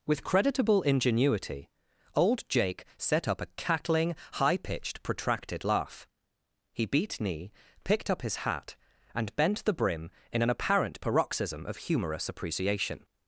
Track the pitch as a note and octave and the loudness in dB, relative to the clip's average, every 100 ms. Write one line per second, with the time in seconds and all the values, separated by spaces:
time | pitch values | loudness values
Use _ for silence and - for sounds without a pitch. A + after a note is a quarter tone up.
0 | - D3+ - F#3 B3 C4+ A3 G3+ C#3+ C3+ | 0 -2 2 4 4 2 4 4 4 4
1 | B2+ A2+ C#3 G#2+ - C#2 - _ _ _ | 4 4 4 2 -2 -8 -10 _ _ _
2 | _ - F#3 A#3+ - B2+ F#2+ F#2 - - | _ 2 4 2 0 0 0 -4 -14 -10
3 | - D3+ - F#2+ - - - E3 - D#3+ | -2 0 0 -4 -6 -8 -2 -2 2 0
4 | E3 E3 - - C#3 F#3 - F2 - - | 0 -4 -10 0 0 0 -2 -6 -6 -8
5 | - A2+ - A#2 - E2+ G2+ G#2+ D2 - | -4 -2 -2 -2 -4 -4 0 0 0 -12
6 | - _ _ _ _ _ _ - A2 C#3+ | -20 _ _ _ _ _ _ -6 0 0
7 | G#3 - G#2 D#2 F#2 - - - - G#3+ | 0 -4 -4 -4 -8 -16 -20 -12 0 0
8 | - F#3 A#2 - B2 D#2+ - - _ _ | 0 -2 -2 -4 -4 -4 -8 -20 _ _
9 | _ A#2 A2 - E3 G#3 - E3+ G#2 E2 | _ -4 -2 2 2 2 -2 2 0 0
10 | E2 _ _ A#2 A#2 A#2+ - G3 G#2+ - | -6 _ _ 0 2 0 2 2 0 -4
11 | A#2+ B2+ D3 - G2 D#2 D#2+ - - D3+ | 0 0 0 -2 -4 -4 -8 -8 -2 -2
12 | E2 D#2 - - E2+ - F#2+ G#2 - D#2+ | -2 -4 -6 -6 -6 -2 -2 -2 -4 -6
13 | - _ | -10 _